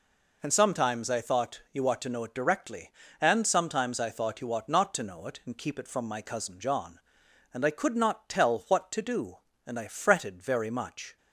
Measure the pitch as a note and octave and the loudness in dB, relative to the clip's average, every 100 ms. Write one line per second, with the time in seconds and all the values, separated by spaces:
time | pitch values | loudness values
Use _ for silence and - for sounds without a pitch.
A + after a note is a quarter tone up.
0 | _ _ _ _ D3 - G#3 E3 B2+ A#2+ | _ _ _ _ 0 4 4 4 0 0
1 | A2+ A#2+ - B2+ A#2 - - C#3 C3 A#2 | 0 -2 2 0 0 -8 -8 0 0 0
2 | B2+ A#2+ A2+ - C3 F#3+ - G#2+ - _ | -2 -6 -6 -2 0 0 -2 -14 -14 _
3 | - - D#3 G#3+ G#3+ F3+ E3 C#3+ B2 B2 | -20 0 4 4 4 2 2 -2 -2 -2
4 | A#2 - A2 - B2 A2+ - E3 G3 - | -4 -2 -4 -4 -4 -4 2 2 2 -4
5 | G#2+ E2+ G#2 - - A#2 D3+ - - C3 | -6 -8 -12 -12 -12 -6 -6 -6 -6 -6
6 | A#2 G#2+ - A#2 - F2+ A#2 C#3 E2+ E2+ | -6 -8 -6 -6 -8 -6 -2 -2 -4 -18
7 | _ _ _ _ _ B2 D3 D3+ D#4 A#3 | _ _ _ _ _ 0 0 2 -2 2
8 | A3+ - _ F#3+ C3 A2+ - F#3 - - | 0 0 _ 4 4 4 2 2 2 -6
9 | A#3+ A#3 G2+ - _ _ - A#2+ G#2 - | -2 -4 -4 -12 _ _ -8 -8 -8 0
10 | - F#3 G#2 F2+ A2 B2 A2 B2 F#2+ - | 4 4 2 -8 -2 0 0 -4 -6 -10
11 | - - _ | -16 -18 _